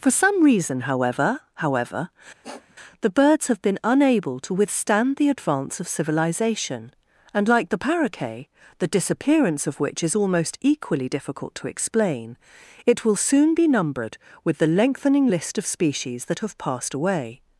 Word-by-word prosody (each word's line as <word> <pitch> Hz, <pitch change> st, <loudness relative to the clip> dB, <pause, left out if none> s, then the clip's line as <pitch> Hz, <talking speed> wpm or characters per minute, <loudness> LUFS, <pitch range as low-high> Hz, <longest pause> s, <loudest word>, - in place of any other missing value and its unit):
For 270 Hz, -, +4 dB
some 380 Hz, +8 st, +4 dB
reason, 180 Hz, -, +4 dB
however 130 Hz, +1 st, -1 dB
however, 145 Hz, +2 st, -3 dB, 0.9 s
the -, -, +2 dB
birds 295 Hz, +2 st, +4 dB
have 240 Hz, -7 st, -1 dB
been 195 Hz, -2 st, 0 dB
unable 225 Hz, -, +3 dB
to 135 Hz, -, -6 dB
withstand 210 Hz, +6 st, +1 dB
the 295 Hz, -2 st, +3 dB
advance 155 Hz, -, -3 dB
of 185 Hz, -, -8 dB
civilization, 160 Hz, -, -2 dB, 0.4 s
and 205 Hz, +2 st, +1 dB
like 235 Hz, -1 st, +4 dB
the 220 Hz, -, -2 dB
Paroquet, 165 Hz, -, -3 dB, 0.3 s
the 180 Hz, -, -1 dB
disappearance 200 Hz, -, +1 dB
of 150 Hz, -2 st, -6 dB
which 145 Hz, +4 st, -3 dB
is 165 Hz, -1 st, 0 dB
almost 185 Hz, -6 st, 0 dB
equally 185 Hz, -, 0 dB
difficult 140 Hz, 0 st, -8 dB
to -, -, -8 dB
explain, 135 Hz, -, -2 dB, 0.5 s
it 240 Hz, 0 st, +3 dB
will 215 Hz, -2 st, +4 dB
soon 290 Hz, -, +4 dB
be 335 Hz, -1 st, +4 dB
numbered 145 Hz, -, -1 dB, 0.3 s
with 165 Hz, -, -1 dB
the 165 Hz, -, +3 dB
lengthening 265 Hz, -, +3 dB
list 195 Hz, -2 st, -1 dB
of -, -, -4 dB
species 130 Hz, -7 st, -2 dB
that 170 Hz, -, -4 dB
have 220 Hz, -1 st, -7 dB
passed 130 Hz, 0 st, -5 dB
away. 140 Hz, -7 st, -3 dB
185 Hz, 155 wpm, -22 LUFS, -, 0.9 s, For